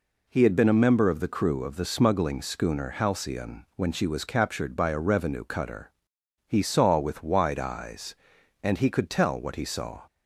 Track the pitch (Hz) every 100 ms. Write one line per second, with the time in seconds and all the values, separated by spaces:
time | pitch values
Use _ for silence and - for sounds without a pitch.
0 | _ _ _ 131 117 90 110 110 120 120
1 | 101 78 87 - 92 67 65 73 87 -
2 | 117 95 78 69 - - 90 71 67 -
3 | 107 95 - 62 58 58 - - 90 -
4 | 92 76 - 123 107 - 71 64 85 76
5 | 85 101 80 65 57 98 64 53 - _
6 | _ _ _ _ _ 107 - - 107 80
7 | 73 - 78 95 82 69 65 58 58 53
8 | - - _ _ _ _ 98 95 127 -
9 | 92 - 135 64 69 - 71 - 57 50
10 | - _